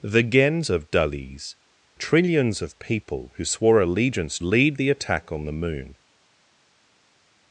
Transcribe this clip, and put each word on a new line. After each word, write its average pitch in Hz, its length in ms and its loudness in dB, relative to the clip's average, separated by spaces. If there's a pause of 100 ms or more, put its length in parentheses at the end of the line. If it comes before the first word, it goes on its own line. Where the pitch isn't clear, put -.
The 110 200 2
Gens 135 480 2
of 82 180 -2
Dalis 71 680 -2 (360)
trillions 156 680 0
of - 180 -10
people 71 580 -6
who 85 80 -6
swore 110 340 4
allegiance 92 640 0
lead 131 380 0
the 135 120 -2
attack 95 440 -4
on 76 120 -6
the 76 140 -8
Moon. 71 380 -8 (1500)